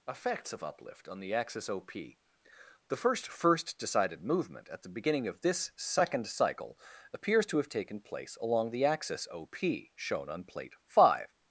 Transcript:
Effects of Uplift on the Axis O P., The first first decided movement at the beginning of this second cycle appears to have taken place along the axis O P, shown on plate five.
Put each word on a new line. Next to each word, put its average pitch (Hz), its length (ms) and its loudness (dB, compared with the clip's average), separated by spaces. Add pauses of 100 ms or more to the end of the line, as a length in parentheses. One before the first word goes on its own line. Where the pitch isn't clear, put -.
Effects 208 440 -4
of 110 120 -8
Uplift - 440 -10
on 92 120 -10
the 95 140 -4
Axis 113 360 -2
O 98 100 -2
P., 87 380 -10 (720)
The 131 80 -2
first - 300 0
first - 500 2
decided 95 460 0
movement 123 440 -2
at - 140 -12
the 95 80 -14
beginning 120 380 -2
of 90 140 -6
this - 360 0
second - 480 0
cycle - 520 -2 (360)
appears 214 320 2
to - 120 0
have 143 120 0
taken 104 320 -4
place - 400 -10
along 113 300 2
the 123 120 0
axis - 480 0
O 82 140 -8
P, 92 500 -2
shown 73 320 -4
on 82 160 -6
plate - 300 -10 (140)
five. 80 440 6 (180)